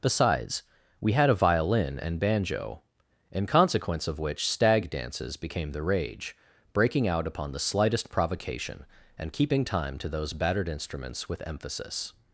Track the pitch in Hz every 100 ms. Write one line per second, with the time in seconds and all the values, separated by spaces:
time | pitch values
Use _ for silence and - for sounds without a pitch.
0 | 135 - 120 71 52 - _ _ _ _
1 | 107 120 143 101 87 85 82 113 73 69
2 | 82 82 101 110 87 58 52 58 _ _
3 | _ _ _ 95 98 156 180 - - 80
4 | - 78 76 76 - - 110 110 69 73
5 | 60 - 60 - 82 90 76 73 80 95
6 | 64 - - - _ _ _ 101 117 147
7 | 110 82 82 - 71 69 - 98 107 113
8 | - - 82 87 - 62 - - - -
9 | - - 82 - 143 139 123 90 69 69
10 | 87 78 76 78 82 95 82 73 - 73
11 | 65 58 - 85 - 73 - - - -
12 | - _ _